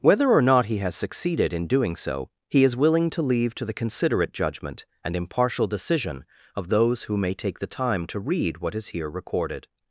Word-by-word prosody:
Whether 280 -3 +6
or 190 - +7
not 130 -1 +6
he 110 -1 -3
has 95 -3 -2
succeeded 175 - 0
in 85 0 -3
doing 125 -9 +1
so 65 -4 -4 0.2
he 135 - +5
is 130 -2 +5
willing 160 +5 +3
to 165 - -2
leave 120 -4 +1
to 125 - -5
the 110 - -5
considerate 115 +1 0
judgment - - -5 0.2
and 85 +2 -4
impartial 120 +8 0
decision 105 - -2 0.3
of 95 -3 -6
those 115 +3 +3
who 105 - -3
may 95 -2 -1
take - - -5
the - - -5
time 115 -10 -2
to 105 - -5
read 160 - -2
what - - -5
is 110 0 0
here 80 -3 -5
recorded. - - -5
115 Hz, 205 wpm, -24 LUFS, 95-135 Hz, 0.3 s, or